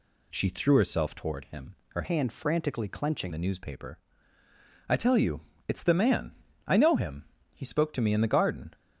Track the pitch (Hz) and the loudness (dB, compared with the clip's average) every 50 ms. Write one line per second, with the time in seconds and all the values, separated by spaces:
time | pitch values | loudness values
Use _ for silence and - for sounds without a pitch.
0 | _ _ _ _ _ _ - - - 92 - - - 143 143 123 95 - - 85 | _ _ _ _ _ _ -6 -2 -2 -2 -4 -2 2 4 4 4 4 2 2 0
1 | 78 76 - - - 82 76 69 - _ - 73 67 90 - _ _ _ _ 87 | -2 -2 -4 -6 -6 -6 -6 -6 -10 _ -12 -12 -12 -12 -16 _ _ _ _ -6
2 | - - 175 156 135 123 - - - 147 165 170 - 151 - - 110 95 - - | -2 -2 -2 0 0 -2 -4 -4 -2 0 0 0 -2 -2 -2 -2 -6 -6 -4 -4
3 | 143 151 156 - - 87 78 80 85 95 95 90 - - 69 - - 64 76 _ | -2 -2 -2 -2 -4 -6 -4 -2 -2 -2 -2 -2 -6 -10 -8 -8 -10 -12 -12 _
4 | _ _ _ _ _ _ _ _ _ _ _ _ - - - _ _ - - - | _ _ _ _ _ _ _ _ _ _ _ _ -20 -20 -20 _ _ -2 -2 0
5 | - 247 262 220 131 85 73 71 - - _ _ _ - - - - - 165 175 | 2 2 4 4 2 2 0 -4 -8 -18 _ _ _ -6 -6 0 2 2 2 4
6 | 208 262 - 76 60 58 - - - _ _ _ _ - 156 208 277 320 320 170 | 4 2 2 0 -2 -8 -14 -18 -20 _ _ _ _ 2 4 4 6 4 4 2
7 | 101 76 69 71 - - _ _ _ _ _ _ 131 - - - 160 156 - - | 0 -2 -4 -10 -14 -16 _ _ _ _ _ _ -6 -2 2 2 0 2 0 0
8 | 113 107 104 107 110 110 - 156 196 180 82 69 - 80 - _ _ _ _ _ | 2 2 4 4 2 4 2 2 2 0 -2 -4 -12 -14 -16 _ _ _ _ _